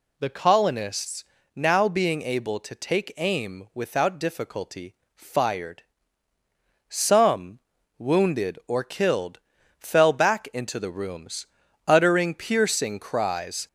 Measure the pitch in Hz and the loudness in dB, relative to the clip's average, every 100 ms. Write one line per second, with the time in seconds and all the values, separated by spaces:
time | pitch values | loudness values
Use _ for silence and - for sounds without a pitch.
0 | _ _ 139 - 180 214 202 120 101 - | _ _ -8 0 4 4 4 0 -6 -8
1 | - - - _ _ - 156 180 208 180 | -10 -12 -16 _ _ -4 2 2 2 0
2 | 180 156 123 127 110 107 - - - 180 | -2 -2 -4 -4 -4 -8 -8 -14 -4 -4
3 | - - 175 175 104 92 98 123 117 139 | -4 -6 -4 -2 -6 -12 -14 -10 -4 0
4 | 165 175 165 - 113 104 90 95 90 _ | 0 -2 -6 -6 -8 -8 -8 -10 -14 _
5 | _ _ - 147 120 98 85 87 _ _ | _ _ -4 0 0 -2 -8 -14 _ _
6 | _ _ _ _ _ _ _ _ _ - | _ _ _ _ _ _ _ _ _ -4
7 | - 202 226 110 90 110 _ _ _ _ | 4 6 6 2 -6 -18 _ _ _ _
8 | 120 170 196 143 120 87 - 120 131 - | 0 2 4 2 -2 -6 -4 -4 -4 -2
9 | 196 117 90 - _ _ _ _ - 165 | 0 0 -4 -12 _ _ _ _ 0 6
10 | 160 135 175 214 - 123 120 120 98 87 | 6 6 2 2 -4 -8 -8 -6 -6 -6
11 | 98 87 82 - - _ _ _ - 160 | -8 -8 -12 -14 -14 _ _ _ 4 6
12 | 175 175 175 160 - 226 214 - 113 101 | 6 2 0 -6 -4 0 0 0 -4 -6
13 | - 120 101 87 87 - - | -6 -2 -2 -2 -6 -10 -10